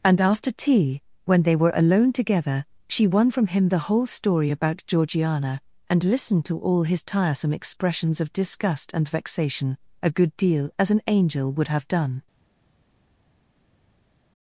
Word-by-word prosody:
And 190 -1 +5
after 210 +7 +1
tea, 170 - +1 0.2
when 185 -2 +4
they 165 -1 +3
were 165 +1 +3
alone 190 +10 +4
together, 175 - -1 0.2
she 220 - +3
won 205 +5 +4
from 250 -3 +1
him 190 +1 +1
the 175 -4 -1
whole 225 +4 +1
story 170 -10 0
about 155 +2 -3
Georgiana, 160 -5 -1 0.3
and 175 0 +2
listened 200 - +1
to 170 - -4
all 180 -1 0
his 170 0 0
tiresome 165 -7 -1
expressions 165 0 -1
of 155 -2 -4
disgust 190 -4 -1
and 155 -3 -2
vexation, 145 -4 -2 0.3
a 170 - +2
good 165 0 0
deal 160 -7 0
as 195 +1 +2
an 215 +1 +3
angel 160 -10 +1
would 150 +2 -2
have 150 -2 -3
done. 140 -8 -2
170 Hz, 155 wpm, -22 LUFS, 150-195 Hz, 0.3 s, And